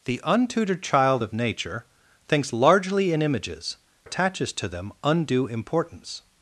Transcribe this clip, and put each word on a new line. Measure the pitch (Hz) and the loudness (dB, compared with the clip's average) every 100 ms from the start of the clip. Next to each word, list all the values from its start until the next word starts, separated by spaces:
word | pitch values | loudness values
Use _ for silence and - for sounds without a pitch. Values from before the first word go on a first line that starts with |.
The | - 123 | -4 -4
untutored | 156 214 247 233 208 185 | 0 2 2 0 -2 -2
child | - 139 135 131 | 2 4 4 2
of | 110 | 0
nature | 110 120 92 85 120 - _ _ _ - | -2 -2 -4 -8 -10 -12 _ _ _ 0
thinks | 151 139 | 0 0
largely | 117 139 196 185 196 190 | 4 6 6 4 0 0
in | 156 | 2
images | 151 123 92 78 - - _ _ | 0 0 -4 -10 -12 -14 _ _
attaches | - - 185 185 120 | -10 -2 -2 -2 -6
to | - 98 | -4 -6
them | 87 101 - | -6 -10 -4
undue | 143 165 151 127 127 | 0 2 2 0 0
importance. | 113 107 160 160 - - - _ _ | -4 -2 -2 -2 -10 -16 -16 _ _